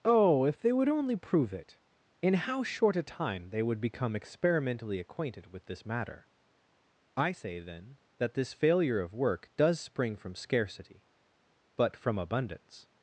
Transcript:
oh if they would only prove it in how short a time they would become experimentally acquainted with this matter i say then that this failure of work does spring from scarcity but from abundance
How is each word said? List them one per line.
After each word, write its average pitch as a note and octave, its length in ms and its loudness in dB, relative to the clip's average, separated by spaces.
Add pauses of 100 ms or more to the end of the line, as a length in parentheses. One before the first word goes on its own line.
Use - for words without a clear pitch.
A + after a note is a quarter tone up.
oh G3 420 6
if D3 160 0
they A#3+ 120 4
would C4 160 4
only D4 260 0
prove C#3 380 0
it - 260 -12 (420)
in F#3+ 140 4
how C4 280 -2
short G#3+ 320 0
a F3 80 0
time F#2+ 460 -6
they A2 140 -2
would A2+ 180 0
become A#2 340 -2
experimentally B2 840 -2
acquainted A2 480 -8
with F#2 180 -16
this - 200 -12
matter A#2 420 -8 (920)
i D#3 140 0
say F#2 320 -8
then F2 380 -14 (180)
that A#2+ 180 -2
this C3 180 -2
failure D#3 460 2
of F#2 160 -4
work A2+ 400 0
does D#3+ 240 2
spring A2+ 380 -4
from F#2 180 -10
scarcity - 720 -4 (720)
but A#2 180 2
from G#2+ 240 -2
abundance G2+ 680 -6 (140)